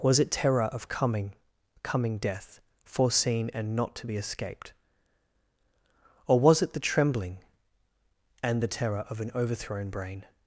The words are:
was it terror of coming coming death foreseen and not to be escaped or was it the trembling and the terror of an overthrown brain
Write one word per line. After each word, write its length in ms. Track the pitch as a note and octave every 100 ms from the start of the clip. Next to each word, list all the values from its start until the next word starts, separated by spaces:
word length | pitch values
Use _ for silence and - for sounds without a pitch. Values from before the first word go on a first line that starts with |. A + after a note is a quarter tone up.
was 160 | C#3 C3
it 120 | -
terror 320 | - C#3 C3
of 260 | A2+ A#2 -
coming 440 | - B2+ G#2+ G2+ - _ _ _ _
coming 340 | - C3+ A#2 G#2+
death 420 | G#2+ G2 - - _ _
foreseen 680 | - - B2+ - - A2+ A2+
and 220 | A2+ A2
not 180 | A2+ A#2 -
to 100 | A#2
be 100 | G#2
escaped 560 | - - F#2 - - - _ _ _ _ _ _ _ _ _ _ _ _ _ _ -
or 140 | B2
was 220 | C#3+ D#3+
it 100 | -
the 80 | D3
trembling 600 | - - D3 B2 F#2 F#2 - _ _ _ _ _ _ _ _ _
and 200 | A#2+ A#2
the 80 | A2+
terror 380 | - A#2 G#2 -
of 100 | A2
an 120 | A2+
overthrown 560 | B2+ A#2+ A#2 - G#2 G2+
brain 340 | G2 F#2+ F#2+ - _